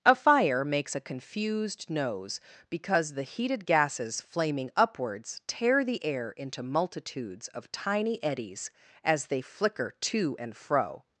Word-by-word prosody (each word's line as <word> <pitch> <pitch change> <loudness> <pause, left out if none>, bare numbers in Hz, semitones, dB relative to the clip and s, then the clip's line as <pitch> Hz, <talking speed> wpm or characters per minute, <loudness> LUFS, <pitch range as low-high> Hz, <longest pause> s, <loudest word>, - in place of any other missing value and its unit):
A 250 - +11
fire 255 - +6
makes 145 -1 0
a - - -1
confused 210 +11 -4
nose 125 - -3 0.3
because 165 -2 +1
the 135 - -3
heated 235 - -3
gases 145 -9 +3
flaming 145 -2 -2
upwards 130 - +1
tear 255 +4 +4
the 245 -7 -2
air 130 -7 -2
into 135 -2 -8
multitudes 135 - -3
of - - -12
tiny 210 +3 0
eddies 120 -10 -4 0.3
as 155 -4 +3
they 135 -2 -1
flicker 210 +10 -2
to 185 - +1
and 120 -2 -9
fro. - - 0
150 Hz, 140 wpm, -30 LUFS, 130-215 Hz, 0.3 s, A